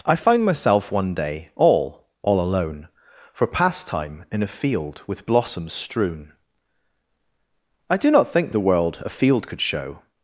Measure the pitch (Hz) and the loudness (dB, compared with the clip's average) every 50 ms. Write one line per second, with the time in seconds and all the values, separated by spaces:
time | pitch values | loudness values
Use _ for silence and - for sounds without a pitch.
0 | - - 160 - - 233 233 240 226 202 165 - - 117 101 104 - - 101 98 | 2 0 0 2 4 4 4 4 2 2 0 2 4 4 4 4 2 0 -2 -2
1 | 95 92 90 82 78 76 76 78 82 _ _ - 156 170 117 80 71 69 - - | 0 -2 -2 -4 -4 -4 -6 -8 -12 _ _ 2 4 4 4 4 0 -4 -8 -16
2 | _ _ _ _ - 101 101 95 87 90 95 92 87 78 76 73 78 - _ _ | _ _ _ _ 0 0 2 2 2 0 0 0 -2 -2 -6 -10 -16 -20 _ _
3 | _ _ - - - - _ - 123 - - - 175 185 180 - - - - 80 | _ _ -20 -20 -20 -20 _ -4 -4 -2 0 0 0 0 0 -2 -4 -2 -4 -4
4 | 76 76 76 80 90 _ - 104 104 98 - - - 139 123 87 78 76 73 - | -4 -6 -10 -16 -12 _ -4 -4 -4 -4 -4 -4 -2 -2 -2 -2 -4 -6 -10 -12
5 | - - 98 - - - 117 120 120 - - 90 82 82 - - - - - 117 | -8 -8 -8 -8 -2 2 2 2 2 0 -6 -6 -8 -4 -2 -2 -2 -2 -2 -2
6 | 104 90 82 78 76 76 _ _ _ _ _ _ _ _ _ _ _ _ _ _ | 0 0 -2 -8 -14 -20 _ _ _ _ _ _ _ _ _ _ _ _ _ _
7 | _ _ _ _ _ _ _ _ _ _ _ _ _ _ _ _ _ _ 180 196 | _ _ _ _ _ _ _ _ _ _ _ _ _ _ _ _ _ _ -2 2
8 | - 294 302 247 123 - - 175 170 - - 107 95 95 92 87 85 85 80 - | 2 4 4 4 4 4 0 0 0 2 -2 0 2 4 4 4 2 0 -4 -6
9 | - - - - 131 131 135 117 - - 90 - - - - 73 69 69 71 - | -12 -12 -2 0 2 4 4 2 0 -6 -6 -4 -4 -4 -4 -4 -8 -10 -14 -16
10 | _ _ _ _ | _ _ _ _